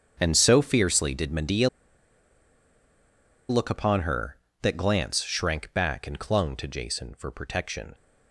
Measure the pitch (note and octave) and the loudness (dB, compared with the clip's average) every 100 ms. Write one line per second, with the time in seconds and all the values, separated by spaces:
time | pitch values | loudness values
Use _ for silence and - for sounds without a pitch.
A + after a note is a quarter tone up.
0 | _ - E2+ D#2 - B2+ C#3+ B2+ F2+ - | _ -2 2 4 6 6 6 2 4 2
1 | D2 C2+ D2+ D#2 D#2 G2+ B2+ _ _ _ | 0 -2 -2 -2 0 2 0 _ _ _
2 | _ _ _ _ _ _ _ _ _ _ | _ _ _ _ _ _ _ _ _ _
3 | _ _ _ _ - A#2+ - G#2+ G#2 G2+ | _ _ _ _ 0 0 0 0 2 2
4 | D#2+ B1 A1 - _ _ G#2+ F2 F#2+ G#2 | 2 -2 -4 -12 _ _ -2 0 0 2
5 | B1+ - - - F2 D#2 - F#2+ F2 C2 | 0 -4 -4 -2 -2 -2 -4 -2 -2 -4
6 | - D2 - G#2+ D#2+ C2 C#2+ C2 A#1 - | -10 -10 0 0 0 -4 -8 -8 -8 -8
7 | B1+ - C#2+ - - F#2 - - G#2 - | -10 -12 -14 -10 -6 -6 -6 -10 -12 -18
8 | _ _ _ | _ _ _